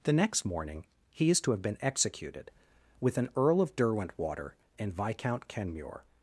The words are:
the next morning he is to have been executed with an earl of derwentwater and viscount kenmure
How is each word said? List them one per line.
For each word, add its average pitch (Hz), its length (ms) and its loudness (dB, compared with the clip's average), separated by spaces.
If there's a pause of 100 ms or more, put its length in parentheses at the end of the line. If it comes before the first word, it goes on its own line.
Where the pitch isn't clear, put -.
the 151 100 6
next 190 320 4
morning 80 420 -4 (220)
he 160 200 2
is 175 120 4
to 131 100 2
have 104 100 0
been 104 200 -2
executed - 680 -4 (500)
with 127 160 2
an 131 180 0
earl 156 260 4
of 175 140 -2
derwentwater 85 760 -2 (260)
and 104 160 -4
viscount 110 560 -4
kenmure 82 540 -8 (200)